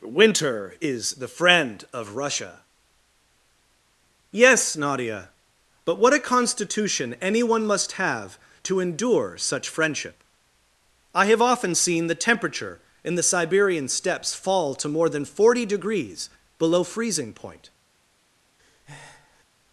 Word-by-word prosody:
Winter 205 - +2
is 120 -9 -3
the 130 -3 -11
friend 160 - +3
of 110 -5 -11
Russia." 140 +1 -6 1.7
"Yes, 255 0 +6
Nadia, 125 - -5 0.6
but 165 - -2
what 245 +4 +6
a 295 - +5
constitution 215 - -1
anyone 225 +3 +1
must 200 -1 0
have - - -4 0.2
to 190 0 -1
endure 220 - -2
such - - -3
friendship! 160 -4 -4 0.9
I 195 - +4
have 225 +1 +4
often 235 -8 +2
seen 170 0 +2
the 170 - -1
temperature 230 +8 -2 0.2
in 160 - -5
the 170 -2 +3
Siberian 180 -3 +1
steppes 180 +7 -2
fall 185 -7 -2
to 150 - -6
more 165 +2 +1
than 150 -2 -5
forty 230 - +2
degrees 205 +1 -5 0.3
below 170 +2 +2
freezing 175 - -4
point! - - -20
180 Hz, 115 wpm, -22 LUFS, 150-220 Hz, 1.7 s, Yes